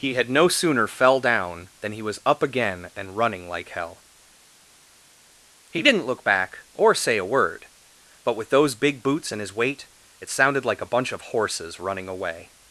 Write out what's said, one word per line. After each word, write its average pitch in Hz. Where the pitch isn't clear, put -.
He 131
had 120
no 151
sooner 143
fell 131
down 95
than 107
he 107
was 107
up 143
again 110
and 95
running 101
like 87
hell, 87
he 165
didn't 196
look 123
back 95
or 208
say 120
a 92
word, 98
but 120
with 110
those 139
big 139
boots 143
and 107
his 95
weight, 127
it 92
sounded 135
like 107
a 95
bunch 123
of -
horses 98
running 92
away. 87